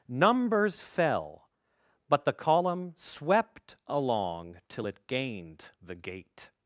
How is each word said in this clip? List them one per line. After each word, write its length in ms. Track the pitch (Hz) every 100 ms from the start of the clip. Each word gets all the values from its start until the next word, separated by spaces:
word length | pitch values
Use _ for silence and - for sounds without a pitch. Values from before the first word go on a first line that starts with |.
| -
Numbers 720 | 127 190 254 247 214 208 -
fell, 680 | - - 160 104 76 80 _ _ _ _ _ _ _
but 160 | 147
the 100 | -
column 600 | - 160 165 180 175 180 160
swept 800 | - - 151 208 - - - - -
along 720 | 143 131 110 92 82 85 90 _
till 200 | -
it 220 | 107 - -
gained 640 | 127 135 104 82 80 - _
the 140 | 87
gate. 560 | 87 92 92 - - - _